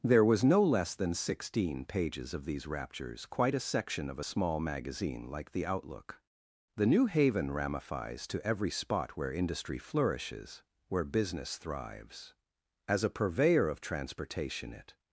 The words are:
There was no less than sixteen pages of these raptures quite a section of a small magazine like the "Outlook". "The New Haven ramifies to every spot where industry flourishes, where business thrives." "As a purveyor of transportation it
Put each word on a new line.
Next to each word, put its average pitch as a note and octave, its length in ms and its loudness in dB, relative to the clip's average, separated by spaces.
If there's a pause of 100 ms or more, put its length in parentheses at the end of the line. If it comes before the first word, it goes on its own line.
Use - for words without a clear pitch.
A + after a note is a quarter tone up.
There A#2 220 8
was A2 180 6
no F3 200 8
less G#2+ 320 2
than F2 180 0
sixteen F2 720 -2
pages D2 480 -2
of C#2+ 120 -6
these C#2+ 200 -4
raptures C#2 640 -8
quite B2 260 0
a C3+ 60 -2
section - 500 -4
of C2+ 80 -6
a D2 80 -6
small E2 380 0
magazine C2+ 680 -4
like D2 220 -8
the F2+ 160 -2
"Outlook". - 560 -8 (540)
"The G#2 100 4
New A3 200 6
Haven C3 440 2
ramifies C#2 800 -4
to E2 180 -4
every G2+ 240 0
spot - 460 -4
where C#2 160 -2
industry E2 440 -2
flourishes, C2 840 -4 (240)
where F2+ 160 0
business E2 540 -2
thrives." A1 760 -10 (540)
"As G2+ 160 2
a G#2+ 80 2
purveyor A2+ 560 4
of D2 140 -2
transportation C#2+ 920 -6
it - 220 -18 (180)